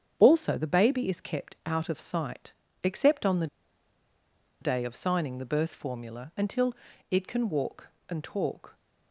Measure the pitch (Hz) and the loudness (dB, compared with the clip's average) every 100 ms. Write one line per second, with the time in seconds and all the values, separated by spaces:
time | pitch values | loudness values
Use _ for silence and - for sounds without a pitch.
0 | _ _ 226 320 - 127 147 180 226 254 | _ _ 8 8 2 -2 0 4 4 2
1 | 214 180 - 143 - - - 160 156 156 | -2 -4 -6 -8 -8 -14 -6 -4 -4 -6
2 | - 165 131 123 - _ _ _ 185 - | -4 -4 -4 -8 -16 _ _ _ -4 4
3 | 277 302 196 180 160 _ _ _ _ _ | 2 4 0 0 -2 _ _ _ _ _
4 | _ _ _ _ _ _ 147 127 120 - | _ _ _ _ _ _ -2 -2 -4 -4
5 | 180 180 151 127 127 151 160 - 139 120 | -2 0 -2 -6 -2 -2 -2 -4 -8 -8
6 | 117 117 135 - 202 - 254 - - - | -8 -10 -10 -4 -4 0 -2 -2 -20 -20
7 | _ 190 185 240 226 151 135 - - _ | _ -2 -2 -4 -2 -2 -4 -8 -20 _
8 | - 165 - 202 156 - - _ _ _ | -8 -8 -6 -4 -4 -4 -16 _ _ _
9 | _ | _